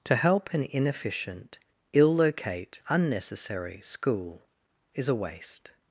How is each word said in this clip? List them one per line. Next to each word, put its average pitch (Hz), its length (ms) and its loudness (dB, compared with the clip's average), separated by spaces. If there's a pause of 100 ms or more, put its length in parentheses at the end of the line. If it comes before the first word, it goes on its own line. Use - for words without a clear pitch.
To 131 100 4
help 185 380 2
an 151 160 0
inefficient, 113 880 -4 (360)
ill 151 220 8
locate, 127 760 -2
unnecessary 104 920 -2
school 90 600 -4 (520)
is 135 120 -2
a 139 80 2
waste. 87 560 -10 (200)